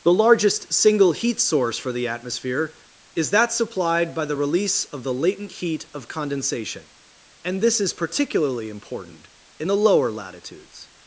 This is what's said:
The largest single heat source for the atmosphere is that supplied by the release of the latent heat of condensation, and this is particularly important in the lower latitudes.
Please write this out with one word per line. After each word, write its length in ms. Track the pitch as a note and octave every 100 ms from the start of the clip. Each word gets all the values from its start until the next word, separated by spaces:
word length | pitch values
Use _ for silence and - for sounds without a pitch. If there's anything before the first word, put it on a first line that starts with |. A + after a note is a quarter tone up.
The 100 | F3
largest 600 | F#3 A3 A3+ G3+ - -
single 380 | - G#3+ G#3 F#3
heat 280 | C#3+ A#3+ -
source 380 | - D3 A#2+ A2
for 140 | C3
the 160 | A#2+ A#2
atmosphere 680 | A#2 A#2+ - B2+ C3 D#3 - - _ _
is 140 | - D#3
that 200 | G#3 A#3
supplied 640 | - A#3 F#3+ E3+ E3 E3+
by 100 | C#3
the 120 | D3+ C#3+
release 480 | C#3+ E3+ G3+ - -
of 160 | C#3
the 100 | B2+
latent 400 | B2+ E3+ G3 G3+
heat 340 | - F3 D#3 -
of 160 | C#3 A#2+
condensation, 760 | D#3+ D3 C#3 C3 C3+ G#2+ F#2+ D#2 _ _ _ _ _
and 160 | F3+ F#3+
this 200 | A3+ A3
is 120 | G3
particularly 800 | - E3 - C#4 F3+ D3 A#2+ A2
important 580 | G#2 - A#2 F2 D#2 - _ _ _
in 100 | D#3+
the 100 | G3+
lower 360 | G#3 F3 B2
latitudes. 760 | G#2+ F#2+ F2+ - - - - - -